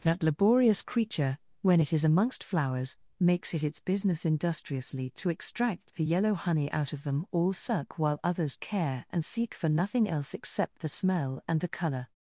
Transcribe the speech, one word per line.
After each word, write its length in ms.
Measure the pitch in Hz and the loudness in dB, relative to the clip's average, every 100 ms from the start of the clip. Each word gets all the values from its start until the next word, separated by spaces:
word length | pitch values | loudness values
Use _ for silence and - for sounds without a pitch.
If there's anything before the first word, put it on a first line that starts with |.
That 200 | 165 170 | 2 2
laborious 580 | 160 151 202 247 247 202 | 0 2 4 6 4 2
creature, 560 | - 240 220 - 135 139 _ - | 0 -2 -2 0 0 -2 _ -2
when 180 | 190 175 | 4 4
it 160 | 156 | 4
is 120 | 160 | 2
amongst 360 | 156 160 240 - | 4 4 2 -2
flowers, 540 | - 170 135 127 131 - - _ | -4 -2 0 -2 -4 -8 -16 _
makes 340 | 175 180 - | 2 2 -2
it 120 | 160 | -2
its 160 | 147 - | -2 -4
business 440 | - 196 190 165 | -4 0 0 0
industriously 840 | 160 156 170 165 - 135 - 131 127 - | 0 0 0 -2 -4 -6 -4 -6 -6 -4
to 120 | 185 | -4
extract 680 | 160 - - 240 165 _ - | -2 -6 -2 -2 -2 _ -4
the 80 | |
yellow 320 | 151 170 214 | 0 2 2
honey 360 | 185 175 160 143 | 0 0 0 0
out 220 | 156 143 | -2 -2
of 100 | 143 | -4
them 220 | 143 139 175 | -2 -4 -2
all; 200 | 175 180 | 0 0
suck 460 | 190 - 196 135 - | -2 -2 -2 -4 -2
while 220 | 151 147 | -2 0
others 340 | 175 175 151 - | -2 0 -2 -4
care 480 | - 208 151 131 - | -4 -2 0 -2 -4
and 160 | 175 | -4
seek 300 | - - 233 | -2 -2 -4
for 160 | - 160 | -2 0
nothing 400 | 156 196 247 220 | 0 0 0 0
else 240 | 156 143 | 0 -4
except 460 | - - - 175 _ | -6 -6 -2 -4 _
the 100 | 156 | -4
smell 520 | - 185 185 135 131 - | 0 2 2 -2 -4 -2
and 140 | 160 | -2
the 80 | 170 | -2
color. 380 | - 165 135 123 _ | -2 -2 -2 -6 _